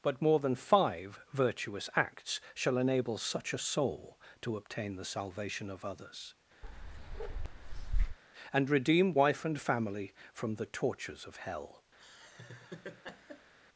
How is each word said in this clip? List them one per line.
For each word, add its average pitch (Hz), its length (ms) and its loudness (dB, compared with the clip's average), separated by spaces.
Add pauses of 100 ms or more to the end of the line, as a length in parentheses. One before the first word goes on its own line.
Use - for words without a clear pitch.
But 135 200 0
more 156 180 6
than 135 160 2
five 101 640 2 (120)
virtuous 113 640 0
acts - 460 -2 (140)
shall 127 220 0
enable 127 400 0
such - 360 -6
a - 60 -6
soul - 600 -2 (220)
to 110 160 -4
obtain 101 380 -6
the 92 100 -10
salvation 101 640 -6
of 95 160 -10
others, - 480 -12 (2250)
and 139 160 4
redeem 156 440 6
wife 139 340 4
and 160 140 -2
family 104 560 0 (200)
from 110 220 -4
the 107 100 -4
tortures - 600 -6
of - 120 -16
hell. 80 480 -10 (1900)